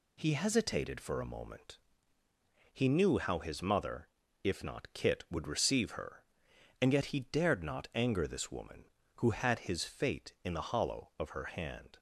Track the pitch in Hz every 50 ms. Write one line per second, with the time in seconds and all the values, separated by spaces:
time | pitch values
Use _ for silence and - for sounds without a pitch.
0 | _ _ _ - - 160 151 139 180 220 208 233 214 - - 151 135 131 - -
1 | - - - 64 62 60 58 58 58 55 55 - - - - _ _ _ _ _
2 | _ _ _ _ _ _ _ _ _ _ _ _ _ _ _ - 131 131 139 165
3 | 202 196 131 87 - - 90 85 - 82 76 - 85 95 104 92 - 62 58 -
4 | - _ _ _ _ _ _ _ - 98 92 - - 76 60 57 - - _ -
5 | - 104 73 - - _ 85 85 73 71 73 - - - 139 131 101 82 - -
6 | 50 50 - - _ _ _ _ _ _ _ _ - _ _ _ 127 131 139 143
7 | 139 - - 143 123 _ - 143 175 170 139 95 82 147 131 139 - - - 113
8 | 120 123 110 92 76 65 65 - - - 65 60 52 - - - - _ _ _
9 | _ _ _ - - 120 110 - - 123 117 - - - 90 82 - - - -
10 | 151 131 87 - _ - _ _ _ 92 85 80 - - - 117 95 67 55 53
11 | 57 _ _ - 80 - - - - - - - 82 71 62 58 - - - -